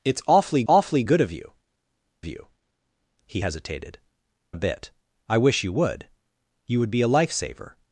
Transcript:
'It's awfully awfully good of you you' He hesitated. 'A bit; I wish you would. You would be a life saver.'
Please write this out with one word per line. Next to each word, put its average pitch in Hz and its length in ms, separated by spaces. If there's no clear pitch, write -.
'It's 131 240
awfully 156 400
awfully 165 360
good 139 180
of 104 100
you 82 220
you' - 220
He - 160
hesitated. 80 600
'A - 40
bit; 87 360
I 113 100
wish 123 260
you 92 80
would. 123 360
You 120 140
would 117 100
be 120 120
a 117 60
life 131 240
saver.' - 460